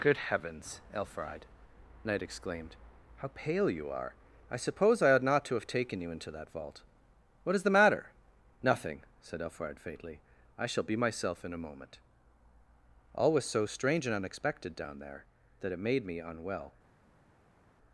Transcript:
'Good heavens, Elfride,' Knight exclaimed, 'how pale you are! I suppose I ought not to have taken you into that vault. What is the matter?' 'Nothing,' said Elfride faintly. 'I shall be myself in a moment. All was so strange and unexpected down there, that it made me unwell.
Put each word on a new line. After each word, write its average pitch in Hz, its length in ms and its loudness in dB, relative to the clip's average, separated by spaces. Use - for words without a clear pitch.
'Good 143 160 6
heavens, 82 640 -4
Elfride,' 80 500 -6
Knight 101 200 0
exclaimed, 82 520 -8
'how 135 180 -8
pale 180 340 0
you 76 220 -4
are! 64 240 -6
I 123 80 -4
suppose 208 420 4
I 147 120 8
ought 135 100 8
not 139 240 4
to - 80 -2
have 113 140 -2
taken 123 340 -2
you 85 80 -6
into 82 220 -8
that 78 180 -10
vault. 76 320 -8
What 180 120 2
is 196 60 0
the 196 160 6
matter?' 208 320 6
'Nothing,' 92 400 2
said 82 220 -8
Elfride 80 360 -8
faintly. 80 400 -12
'I 110 80 -2
shall 120 180 0
be 107 120 0
myself 110 500 -2
in 87 80 -6
a 82 140 -8
moment. 67 320 -16
All 139 180 4
was 156 140 2
so 107 220 0
strange 143 400 0
and 113 80 0
unexpected 95 600 -6
down 71 220 -10
there, 71 280 -14
that 95 120 -4
it 90 60 -4
made 117 260 0
me 90 140 -6
unwell. 82 560 -8